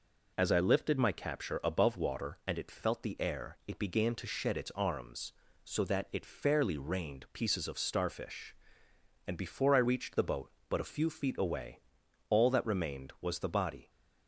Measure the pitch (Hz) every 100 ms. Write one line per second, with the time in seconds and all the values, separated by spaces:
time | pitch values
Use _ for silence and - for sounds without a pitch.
0 | _ _ _ - 92 90 92 139 - 143
1 | 117 - 85 69 - 78 82 80 110 98
2 | 76 65 71 - - 85 - - 110 117
3 | 110 - 87 71 60 - - 98 101 110
4 | 113 117 110 - 123 80 71 - 98 71
5 | 60 57 - _ _ _ - - 92 98
6 | - 98 - - 143 151 117 73 69 92
7 | 78 67 - - 113 - 80 76 - 101
8 | 90 - - - - - - - _ _
9 | _ _ - 87 92 - 135 139 120 127
10 | - - 82 71 65 _ _ 90 - -
11 | 160 - 135 - 92 71 60 - _ _
12 | _ _ _ 107 123 123 110 95 80 69
13 | 67 - 87 85 90 101 90 69 - _
14 | _ _